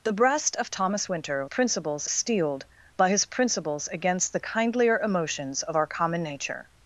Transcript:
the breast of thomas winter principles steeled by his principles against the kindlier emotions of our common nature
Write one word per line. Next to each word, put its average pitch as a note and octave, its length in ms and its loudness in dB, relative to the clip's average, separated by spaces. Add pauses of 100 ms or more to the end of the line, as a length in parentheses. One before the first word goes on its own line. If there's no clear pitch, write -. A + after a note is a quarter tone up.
the A3 100 2
breast C4 420 2
of - 160 -4
thomas G3 360 0
winter D3+ 380 -4
principles D#3 640 -2
steeled D#3 580 0 (320)
by F#3 120 6
his G3 160 2
principles D#3+ 640 -2
against F3+ 440 0
the F3 60 -2
kindlier A3+ 600 2
emotions D#3 640 -2
of D#3+ 140 -2
our D#3 120 4
common E3+ 360 0
nature C#3 460 -8 (160)